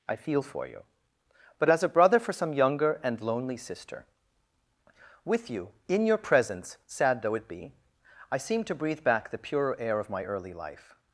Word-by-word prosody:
I 105 - -2
feel 140 +6 -1
for 140 +1 -9
you - - -17 0.8
but 155 - +4
as 165 +2 +6
a 180 - +3
brother 180 +8 +8
for 225 -4 -5
some 175 -4 -3
younger 145 +3 +3
and 120 -3 -3
lonely 120 +3 -3
sister. 125 +2 -13 1.2
With 230 +5 -1
you, - - -7 0.2
in 200 +4 +2
your 220 -1 +5
presence, 95 - +1
sad 130 -3 +1
though 110 - -1
it 110 0 -7
be, - - -14 0.6
I 135 - 0
seem 225 +11 -2
to 200 - -4
breathe 155 -1 -4
back 115 -6 +2
the - - -8
purer 140 -3 -2
air 110 -2 -1
of 105 - -7
my 95 -2 -5
early 95 -3 -7
life. 85 -3 -14
140 Hz, 190 wpm, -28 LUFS, 115-170 Hz, 1.2 s, brother